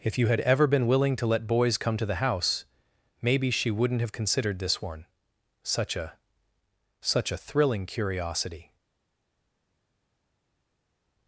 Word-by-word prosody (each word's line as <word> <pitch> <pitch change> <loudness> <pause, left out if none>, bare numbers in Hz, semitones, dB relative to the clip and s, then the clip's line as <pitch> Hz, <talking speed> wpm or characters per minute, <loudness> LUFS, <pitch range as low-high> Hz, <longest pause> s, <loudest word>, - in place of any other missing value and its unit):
"If 110 - -2
you 120 -2 +3
had 115 -1 +3
ever 135 +4 +5
been 140 -4 +2
willing 135 +2 +3
to 120 -1 -2
let 115 0 +1
boys 120 0 +2
come 115 -1 -2
to 110 0 -3
the 105 - -2
house 120 -10 0 0.6
maybe 130 +2 +2
she 120 0 +1
wouldn't 120 +2 0
have 120 -2 -3
considered 105 -2 0
this 95 0 0
one 80 0 -10 0.6
such - - -2
a - - -8 0.8
such - - +1
a - - -4
thrilling 135 -10 0
curiosity." 95 -5 -4
115 Hz, 140 wpm, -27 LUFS, 105-130 Hz, 0.8 s, ever